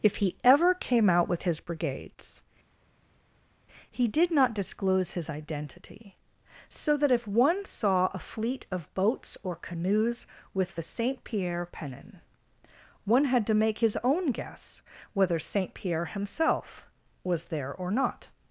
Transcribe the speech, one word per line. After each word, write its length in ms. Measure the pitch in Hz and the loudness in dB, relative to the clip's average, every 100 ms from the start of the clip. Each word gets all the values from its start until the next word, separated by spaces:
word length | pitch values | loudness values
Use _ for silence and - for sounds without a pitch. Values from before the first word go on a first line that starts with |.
If 120 | 202 | 2
he 200 | - 196 - | 2 -2 4
ever 300 | 247 285 349 | 6 6 6
came 360 | 359 - 240 208 | 2 2 4 6
out 180 | 175 - | 4 2
with 160 | 170 | 0
his 180 | 185 156 | 0 -2
brigades, 800 | - 165 147 139 160 - - - _ _ _ _ _ _ _ _ _ _ _ _ _ - - | -4 -4 -4 -4 -10 -14 -16 -16 _ _ _ _ _ _ _ _ _ _ _ _ _ -20 -14
he 200 | - 240 | -2 0
did 220 | 285 349 | 4 4
not 240 | 302 254 | 4 2
disclose 580 | 214 190 - 190 185 180 | 0 -6 -2 2 2 0
his 160 | 180 160 | -4 -4
identity, 880 | 156 151 147 151 - - - 196 _ _ _ _ - - | -8 -6 -6 -6 -12 -16 -16 -18 _ _ _ _ -20 -18
so 280 | - - 294 | -6 0 2
that 160 | 285 | 4
if 140 | 240 214 | 2 2
one 380 | 202 269 381 | 2 4 2
saw 440 | 392 - 208 185 185 | -4 -2 2 2 2
a 60 | 165 | -2
fleet 480 | - - 233 262 - | -8 -4 -4 -4 -6
of 200 | 180 156 | -8 -6
boats 440 | - 202 262 - - | 0 0 0 -6 -6
or 100 | 190 | -6
canoes 720 | 170 - 170 180 214 226 240 - - - | -8 -8 -4 0 2 0 -4 -12 -20 -6
with 260 | 190 185 - | -2 -2 -4
the 60 | |
Saint 400 | 156 - 233 277 | -6 -2 -2 -4
Pierre 440 | - 208 180 175 175 | -4 -2 -2 -2 -6
pennon, 480 | - 147 127 - 165 _ _ _ _ - - - _ | -8 -8 -10 -14 -20 _ _ _ _ -20 -20 -20 _
one 200 | 196 247 | 2 4
had 240 | 285 247 214 | 4 2 2
to 60 | |
make 260 | 214 220 214 | 2 2 2
his 180 | 226 - | 0 2
own 260 | 247 339 349 | 0 2 0
guess 500 | 170 - - - - _ - - | -2 -6 -12 -12 -14 _ -20 -6
whether 280 | 190 180 165 | 0 2 2
Saint 340 | - 202 190 | 0 -2 -2
Pierre 300 | - 185 160 | -6 -4 -2
himself 840 | 170 196 202 - 311 135 - - - _ _ _ | -4 -6 -6 0 0 0 -4 -20 -20 _ _ _
was 220 | 185 170 - | -2 -2 -2
there 280 | 156 135 | -6 -6
or 160 | - 180 | -6 -4
not. 380 | 226 262 - - _ _ | -2 -2 -4 -20 _ _